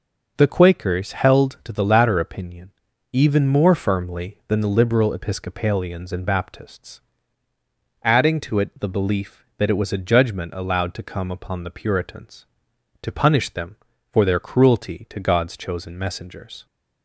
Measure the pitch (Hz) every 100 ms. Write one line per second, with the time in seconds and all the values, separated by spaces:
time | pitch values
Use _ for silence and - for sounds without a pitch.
0 | _ _ _ - 143 - 180 185 101 90
1 | 98 - 135 135 135 - - 107 101 110
2 | 120 92 85 - 87 87 92 _ _ _
3 | _ 123 147 147 135 143 175 175 - 92
4 | 90 87 90 - _ 107 104 101 117 113
5 | 107 - - 98 - - 110 101 90 85
6 | 90 90 92 95 - - - - - -
7 | _ _ _ _ _ _ _ _ _ _
8 | 117 117 151 160 - 104 101 - 98 98
9 | 98 101 98 _ _ _ 104 98 98 95
10 | 92 117 131 95 85 92 92 90 90 -
11 | - 98 92 90 - 90 85 - 110 95
12 | - - - - _ _ _ _ _ _
13 | - - 151 151 - - 85 - _ _
14 | _ 110 95 90 - 123 131 117 - 82
15 | - 104 95 87 85 - - 87 85 87
16 | 95 - 90 90 - - _ _ _ _